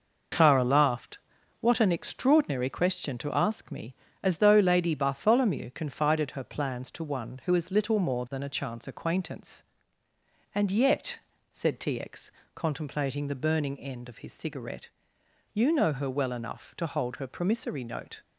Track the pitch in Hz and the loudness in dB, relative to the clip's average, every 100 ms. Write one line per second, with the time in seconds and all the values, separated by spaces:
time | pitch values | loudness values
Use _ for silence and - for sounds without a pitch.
0 | _ _ _ - 160 135 123 143 143 120 | _ _ _ 6 6 8 4 4 4 0
1 | - - _ _ _ _ 226 240 202 170 | -8 -20 _ _ _ _ 0 4 2 2
2 | - - 254 311 - 131 127 - 185 - | -4 -2 4 4 4 -2 -2 0 0 0
3 | - 123 143 - 180 220 - - 117 - | -6 -4 -2 0 0 -2 -10 -10 -10 -14
4 | _ _ 190 165 208 214 185 180 170 143 | _ _ -2 4 6 6 6 4 2 0
5 | 139 139 - 247 240 147 - - 151 - | 0 2 2 4 2 0 -6 -6 -8 0
6 | 151 156 147 143 123 - 139 123 127 - | 2 2 0 -4 -8 -4 -4 -4 -8 -8
7 | 156 135 113 127 - 180 165 196 208 214 | -4 -4 -6 -8 0 0 2 0 2 0
8 | 165 123 123 135 143 - 131 117 - - | 2 0 -2 -4 -4 -4 -6 -6 -10 -6
9 | 165 180 - 123 - - _ _ _ _ | -2 -2 -2 -10 -10 -14 _ _ _ _
10 | _ _ _ _ _ 208 202 202 262 - | _ _ _ _ _ -2 2 4 4 2
11 | - - _ _ _ - 160 131 - 123 | -2 -10 _ _ _ 0 0 0 -4 -4
12 | - - - _ _ - 160 143 147 151 | -6 -12 -16 _ _ -4 -4 -2 -4 -2
13 | 139 139 143 127 151 160 143 139 139 123 | -2 -2 -4 -2 0 0 0 -4 -8 -8
14 | 123 - - - 160 135 120 - - _ | -10 -12 -12 -8 -8 -6 -8 -10 -12 _
15 | _ _ _ _ _ 208 254 320 180 131 | _ _ _ _ _ 0 2 4 2 2
16 | 135 131 131 123 117 - - - 160 156 | -2 0 -2 -2 -6 -8 -12 -6 -4 -2
17 | 123 - 135 - 175 233 254 156 120 120 | -4 -4 -10 -2 -2 0 -2 -6 -6 -8
18 | - - _ | -8 -16 _